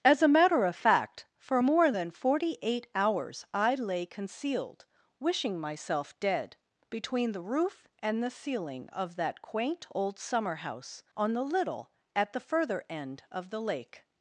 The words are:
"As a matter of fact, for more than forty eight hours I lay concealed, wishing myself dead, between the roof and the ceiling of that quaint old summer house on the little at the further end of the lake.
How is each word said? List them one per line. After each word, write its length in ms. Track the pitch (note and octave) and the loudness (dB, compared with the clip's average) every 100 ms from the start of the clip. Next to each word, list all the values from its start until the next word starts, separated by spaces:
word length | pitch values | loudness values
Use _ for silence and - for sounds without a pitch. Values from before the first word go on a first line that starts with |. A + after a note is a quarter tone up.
"As 200 | B3+ D4 | 6 6
a 100 | D#4 | 8
matter 320 | D4+ F4 D#4+ | 8 8 6
of 100 | F#3 | 2
fact, 520 | - A3+ E3+ A2 - - _ | 2 4 4 2 -12 -20 _
for 240 | - B3+ | -2 2
more 320 | B3+ D#4+ D#4+ | 4 6 4
than 220 | G3+ F3 | 2 -4
forty 480 | - B3+ D4 E4 - | -2 0 2 0 -4
eight 240 | A3 A#3+ - | -4 -4 -4
hours 540 | F#3+ G#3 F#3+ B2 A#2+ - | 0 0 0 -6 -12 -8
I 220 | G3 A3 | 0 0
lay 320 | C4+ G#3+ F3+ | 0 -2 -4
concealed, 800 | F3 - G3 - C#4 B3 A#2+ - - _ _ _ | -6 -8 -10 -6 -4 -4 -6 -14 -20 _ _ _
wishing 400 | D4 F4 A#3 F3 | -4 -2 -4 -4
myself 600 | D3+ D3+ - D3+ C#3+ - | -6 -8 -2 -2 -4 -4
dead, 360 | G3+ E3+ A2 - _ _ _ | 0 0 -4 -14 _ _ _
between 400 | A3+ - B3 A#3+ | -10 -4 -2 -2
the 100 | G3 | -4
roof 460 | F3+ C#4 F4+ - _ _ | -4 -2 -2 -4 _ _
and 200 | G#3+ A3 | -4 -2
the 80 | B3 | -4
ceiling 580 | - D4 B3 D#3+ B2+ - | -6 -6 -6 -6 -8 -10
of 260 | - F3+ | -6 -6
that 260 | F3 D#3+ - | -2 -4 -4
quaint 460 | - A3 B3 E4+ - | -6 -4 -2 -4 -6
old 300 | - G3 G3 | -4 -4 -6
summer 380 | - A#3+ G#3 D#3 | -4 -2 -2 -6
house 460 | D#3+ A#2 - - _ - | -8 -10 -12 -18 _ -2
on 160 | G#3+ | -2
the 120 | A#3 | 0
little 440 | C#4 F4+ D#4 A#2 - _ _ | -2 -2 -2 -6 -10 _ _
at 180 | - G#3 | -2 0
the 80 | B3+ | -4
further 440 | - D#4+ D4 F#3+ - | -2 -2 0 -4 -6
end 320 | D#3+ C3+ C3+ _ | -10 -8 -10 _
of 180 | F#3 F#3 | -10 -8
the 120 | A3 | -6
lake. 440 | A3 D3 A#2 - _ _ | -4 -4 -8 -20 _ _